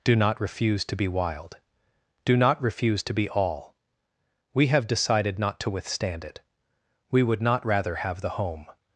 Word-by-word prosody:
Do 120 Hz, -, +5 dB
not 110 Hz, +2 st, +2 dB
refuse 105 Hz, -1 st, -1 dB
to -, -, -5 dB
be 100 Hz, 0 st, 0 dB
wild. 90 Hz, -4 st, -4 dB, 0.7 s
Do 125 Hz, 0 st, +5 dB
not 125 Hz, +4 st, +4 dB
refuse 110 Hz, -4 st, 0 dB
to -, -, -4 dB
be 105 Hz, -2 st, 0 dB
all. 95 Hz, -3 st, -2 dB, 0.8 s
We 145 Hz, +3 st, +5 dB
have 135 Hz, -4 st, +3 dB
decided 105 Hz, -3 st, +1 dB
not 100 Hz, -1 st, -2 dB
to -, -, -2 dB
withstand 90 Hz, -3 st, -4 dB
it. 75 Hz, -, -14 dB, 0.7 s
We 130 Hz, 0 st, +5 dB
would 115 Hz, -2 st, +1 dB
not 120 Hz, +1 st, +1 dB
rather 100 Hz, -5 st, 0 dB
have 90 Hz, +1 st, -4 dB
the 105 Hz, -, -4 dB
home. 80 Hz, -8 st, -5 dB
105 Hz, 175 wpm, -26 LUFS, 95-120 Hz, 0.8 s, Do